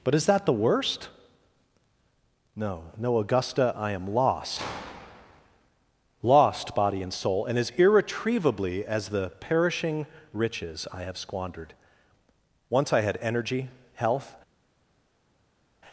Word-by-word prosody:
But 130 - +3
is 155 0 +3
that 200 +1 +4
the - - +4
worst? 105 - +1 1.5
No, 100 -6 -6
no, 120 +1 +1
Augusta; 125 +3 +1
I 105 0 -3
am 95 -1 -6
lost 125 +6 0 1.6
lost, - - +5
body 100 -2 +1
and 95 0 -6
soul, 95 - -1
and 120 0 -1
as 120 -1 0
irretrievably 180 - +3
as 110 -3 -3
the 95 -3 -3
perishing 165 -2 0 0.3
riches 110 -8 -4
I 90 - -10
have 95 0 -9
squandered. 90 -5 -8 1.0
Once 130 +4 +1
I - - +6
had 105 -2 -1
energy 120 +3 -2 0.3
health 120 +3 -2
115 Hz, 115 wpm, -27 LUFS, 100-130 Hz, 1.6 s, I